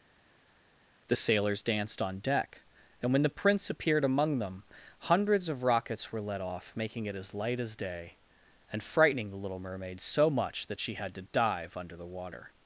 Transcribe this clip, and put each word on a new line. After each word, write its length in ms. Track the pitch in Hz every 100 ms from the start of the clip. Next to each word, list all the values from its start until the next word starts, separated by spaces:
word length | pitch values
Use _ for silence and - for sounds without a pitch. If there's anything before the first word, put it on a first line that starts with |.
| _ _ _ _ _ _ _ _ _ _ -
The 100 |
sailors 480 | 120 - 107 104 101
danced 380 | - 107 104 -
on 180 | 95 95
deck, 420 | 131 139 - - - - - _
and 100 | 123
when 120 | 135
the 60 | 147
prince 400 | - 196 202 -
appeared 360 | - - 151
among 340 | 139 135 156 139
them 240 | 98 95 - - - -
hundreds 480 | - 180 208 202 175
of 160 | 135
rockets 480 | 127 117 - 110 -
were 80 | 113
let 200 | 104 98
off 300 | 92 90 - -
making 300 | 113 120 104
it 80 | 98
as 180 | 92
light 240 | 101 113 123
as 160 | 117
day, 380 | 104 98 87 85 - _ _ _ _ _
and 100 | 110
frightening 480 | - 160 156 135 104
the 80 | 98
little 220 | 98 95
mermaid 400 | 92 95 92 92
so 320 | - - 156
much 360 | 131 95 - -
that 120 | 101
she 140 | -
had 200 | 104 98
to 80 | 92
dive 540 | 92 127 113 90 85 90
under 200 | 87 85
the 100 | 87
water. 460 | 90 90 64 - _